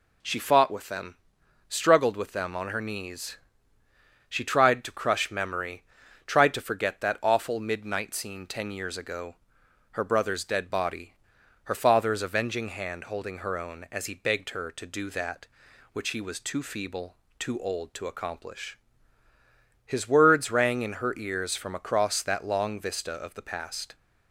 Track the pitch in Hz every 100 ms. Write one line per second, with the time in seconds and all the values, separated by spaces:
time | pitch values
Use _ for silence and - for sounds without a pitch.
0 | _ _ - 117 - 139 131 101 - 95
1 | 92 - _ _ _ _ _ - 165 160
2 | 127 101 98 101 90 90 95 110 107 101
3 | 90 87 - - _ _ _ _ _ _
4 | _ _ _ - - 143 131 123 - -
5 | 120 101 - 101 95 90 90 87 _ -
6 | - - - 147 143 131 - 104 101 -
7 | 104 107 110 113 - 117 107 110 107 98
8 | 107 - 104 98 92 117 104 98 92 90
9 | 87 87 87 - _ _ _ _ _ -
10 | 95 110 104 92 - 101 92 98 87 85
11 | 87 _ _ _ _ _ - 107 123 113
12 | 110 107 98 107 117 117 113 98 92 87
13 | - 104 101 90 101 90 85 82 87 98
14 | 95 95 110 107 - 95 85 - 90 101
15 | 98 92 87 87 - _ - - _ 110
16 | - 117 95 87 - 139 143 107 95 92
17 | 90 _ _ _ - 117 98 90 85 -
18 | 87 - 87 - - - - - _ _
19 | _ _ _ _ _ _ _ _ - 123
20 | 104 143 156 156 131 117 120 123 110 104
21 | 123 - 104 95 92 - 98 92 - 110
22 | 104 - - 98 101 98 104 104 95 -
23 | - 82 85 - - 85 82 - - -
24 | _ _ _